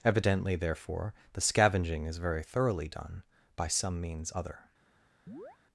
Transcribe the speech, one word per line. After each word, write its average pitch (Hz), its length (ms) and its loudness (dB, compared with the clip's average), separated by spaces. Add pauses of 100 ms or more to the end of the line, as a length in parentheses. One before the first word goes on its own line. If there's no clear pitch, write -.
Evidently, 98 520 4
therefore, 85 580 -4 (200)
the - 80 -6
scavenging 90 640 4
is 80 120 -4
very 82 260 -2
thoroughly 104 440 0
done 85 360 -10 (320)
by 85 120 -2
some 87 340 -2
means 80 320 -6
other. - 340 -8 (1080)